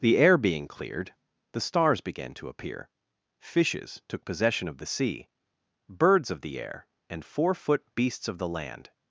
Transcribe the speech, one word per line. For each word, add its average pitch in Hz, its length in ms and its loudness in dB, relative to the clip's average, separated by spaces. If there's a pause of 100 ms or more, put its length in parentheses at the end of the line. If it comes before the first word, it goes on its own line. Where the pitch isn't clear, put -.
The 113 160 6
air 175 200 8
being 82 300 0
cleared, 76 460 -8 (400)
the 117 80 -4
stars 156 400 2
began 67 340 -8
to - 120 -12
appear, 62 420 -10 (500)
fishes - 680 -2
took - 180 -8
possession 95 420 0
of 73 100 -8
the 78 80 -12
sea, 87 420 -4 (600)
birds 156 440 2
of 76 100 -6
the 67 180 -8
air, 50 280 -12 (220)
and 85 160 -8
four 170 280 0
foot 147 300 0 (120)
beasts 123 320 -2
of 95 100 -6
the 90 100 -2
land. 76 440 -6 (180)